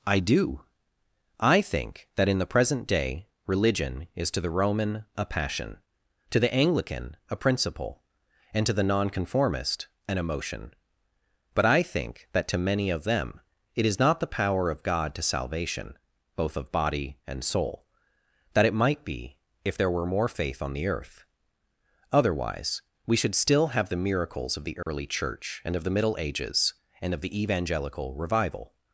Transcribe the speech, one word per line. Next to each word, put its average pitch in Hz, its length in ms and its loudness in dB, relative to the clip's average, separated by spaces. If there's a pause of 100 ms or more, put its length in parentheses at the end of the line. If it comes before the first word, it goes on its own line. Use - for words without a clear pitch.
I 101 120 4
do. 104 460 0 (720)
I 151 220 6
think - 540 -6
that 98 140 4
in 95 100 2
the 90 80 0
present 123 400 2
day 76 400 -2 (180)
religion 87 720 0
is 85 160 -2
to 85 100 -2
the 85 80 -2
Roman 104 560 0 (100)
a 104 120 -4
passion, 65 500 -4 (540)
to 120 80 4
the 117 120 2
Anglican 107 680 0 (120)
a 113 60 -2
principle, 104 680 -2 (500)
and 110 140 0
to 110 80 2
the 98 160 4
Nonconformist 98 1000 0 (180)
an 95 100 -2
emotion: 73 560 -6 (800)
but 104 140 4
I 147 160 6
think - 480 -6
that 90 160 0
to - 100 -2
many 98 320 0
of 80 140 -2
them 90 380 -2 (340)
it 113 100 2
is 104 140 2
not 147 200 4
the - 140 -4
power 95 380 2
of 73 100 -6
God 82 320 0
to - 80 -6
salvation, 64 760 -4 (360)
both 78 220 -2
of 69 140 -6
body 73 560 -2
and 69 160 -6
soul, - 420 -2 (680)
that 107 120 6
it 110 80 4
might 123 320 2
be, 62 320 -10 (260)
if 98 140 -2
there 95 140 2
were 87 160 0
more 101 240 0
faith 69 320 -4
on 71 100 -4
the 73 160 -2
earth. - 380 -6 (840)
Otherwise 71 720 0 (240)
we 117 120 4
should - 180 0
still 147 320 4
have 117 220 0
the 90 160 0
miracles 85 500 -2
of 73 80 -10
the 78 140 -6
early 73 300 -6
Church - 580 -6
and 87 100 -2
of 82 80 -4
the 92 120 0
Middle 110 220 2
ages 71 540 -2 (300)
and 90 120 0
of 76 60 -4
the 104 220 -4
Evangelical 80 720 -2
Revival." 85 600 -4 (200)